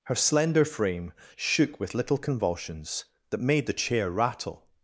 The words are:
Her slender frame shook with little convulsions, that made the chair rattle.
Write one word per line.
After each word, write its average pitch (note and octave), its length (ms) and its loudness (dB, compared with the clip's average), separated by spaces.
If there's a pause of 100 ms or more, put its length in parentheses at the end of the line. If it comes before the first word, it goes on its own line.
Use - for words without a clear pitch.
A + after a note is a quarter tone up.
Her B2+ 100 0
slender D3+ 500 4
frame F2+ 480 -2 (220)
shook - 420 0
with - 160 -6
little A#2+ 220 0
convulsions, F2 880 -4 (280)
that G#2+ 100 -2
made C3+ 240 2
the - 80 -2
chair G#2+ 360 -2
rattle. G#2 560 -4 (180)